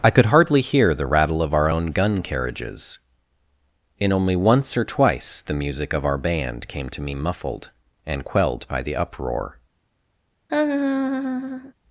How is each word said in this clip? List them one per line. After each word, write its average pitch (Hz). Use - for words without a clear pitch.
I 120
could 117
hardly 147
hear 113
the 71
rattle 78
of 76
our 76
own 82
gun 95
carriages, 60
in 98
only 95
once 113
or 117
twice -
the -
music 71
of 73
our 71
band 67
came 67
to -
me 71
muffled 69
and 69
quelled 71
by 65
the 73
uproar. 62